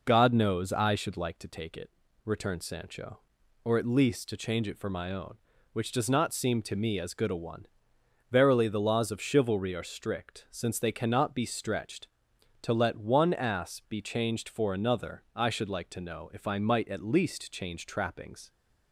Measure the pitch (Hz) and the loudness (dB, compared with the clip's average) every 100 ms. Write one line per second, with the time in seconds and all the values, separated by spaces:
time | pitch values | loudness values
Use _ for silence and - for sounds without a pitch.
0 | - 117 123 117 104 90 92 104 107 104 | 6 6 8 6 4 2 0 0 2 2
1 | - 92 82 - 82 - 82 - - _ | -2 -4 -6 -6 -14 -10 -10 -12 -16 _
2 | _ _ 110 104 104 87 - 82 - - | _ _ -4 -2 -2 -4 -6 -10 -10 -12
3 | - 104 _ _ _ _ 117 117 110 123 | -12 -14 _ _ _ _ 0 2 4 4
4 | 127 98 - 107 - 113 104 - 104 92 | 4 2 -10 -8 -2 -2 -2 -4 -6 -4
5 | 87 95 78 - _ _ _ 113 - 127 | -4 -6 -8 -16 _ _ _ -6 -2 -2
6 | 117 139 165 - 127 120 - 101 113 98 | 2 2 2 0 0 0 -2 -2 0 -2
7 | 87 - 107 90 82 80 - _ _ _ | -4 -2 -2 -2 -6 -14 -18 _ _ _
8 | _ _ _ 123 139 123 113 104 104 113 | _ _ _ 6 8 6 4 2 2 2
9 | 110 104 - 147 120 104 92 87 - - | 0 -4 2 4 4 2 0 -4 -8 -8
10 | - 90 - - _ - 120 - 117 - | -6 -6 -8 -20 _ -4 -2 0 -2 0
11 | 117 123 151 - 113 - - 95 - - | 0 2 0 -2 -6 -6 -4 -4 -4 -16
12 | - _ _ _ _ _ - 117 117 - | -18 _ _ _ _ _ -2 2 2 0
13 | 107 135 170 - 120 95 85 - _ 107 | 2 4 4 2 -2 -2 -6 -12 _ -8
14 | - 120 117 113 - - 107 95 113 117 | -4 -2 -2 -2 -6 -2 0 2 2 0
15 | 78 76 _ - 117 - 101 92 85 - | -2 -12 _ -2 -2 0 -4 -4 -6 -10
16 | 87 82 80 101 104 101 107 113 - 95 | -10 -10 -12 -8 -4 -2 2 0 0 -6
17 | 101 156 170 - - - 90 85 - - | 2 2 2 -4 -12 -8 -8 -8 -8 -4
18 | 92 - - - - _ _ _ _ | -4 -6 -16 -16 -20 _ _ _ _